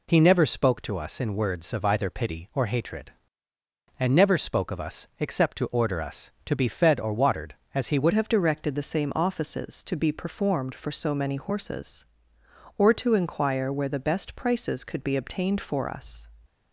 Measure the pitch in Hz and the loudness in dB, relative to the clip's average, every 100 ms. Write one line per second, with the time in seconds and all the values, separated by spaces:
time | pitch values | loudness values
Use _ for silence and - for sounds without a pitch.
0 | - 165 160 180 151 - 135 123 - 95 | 4 6 8 6 4 4 2 2 -4 -6
1 | 76 - 117 101 104 87 - 107 101 104 | -6 -4 -4 0 -2 -2 -4 -2 0 0
2 | 95 - 117 82 85 139 113 120 - 76 | -2 -2 -4 -4 -6 -4 -2 -2 -4 -12
3 | 65 _ _ _ _ _ _ _ _ _ | -14 _ _ _ _ _ _ _ _ _
4 | 127 143 196 180 - 104 92 87 80 - | 2 6 6 4 2 -2 -2 -6 -6 -8
5 | - _ 151 - - - 123 120 113 87 | -12 _ -6 0 0 0 -2 0 0 -2
6 | 76 - - _ - 135 123 - 165 147 | -4 -8 -14 _ -6 -2 -2 4 4 4
7 | 110 107 135 80 76 - _ 139 127 139 | -2 2 2 0 -6 -14 _ -4 0 2
8 | 151 208 214 214 170 147 151 139 - 156 | 4 2 2 2 2 0 -2 -4 -2 -2
9 | 143 - 180 - 151 135 131 - - 151 | 0 0 0 -2 -4 -4 -8 -10 -6 0
10 | 156 156 170 - 202 165 131 - 147 - | 0 -2 -10 -2 0 0 -2 -6 -8 -4
11 | 156 143 139 139 - 208 - - - - | -2 0 -2 -2 -4 -4 -4 -6 -8 -12
12 | - _ _ _ _ - - - 202 226 | -14 _ _ _ _ -20 -20 4 4 6
13 | 247 214 170 - 143 135 131 139 139 139 | 2 2 2 0 0 0 0 -2 -2 -2
14 | 151 185 - - 247 240 - 127 - 139 | 0 -2 -4 -4 -2 0 -2 -4 -4 -4
15 | 135 135 - - 185 202 - 143 127 139 | -2 -2 -2 -2 0 0 -2 -4 -2 -6
16 | - - - - _ _ _ | -12 -14 -18 -20 _ _ _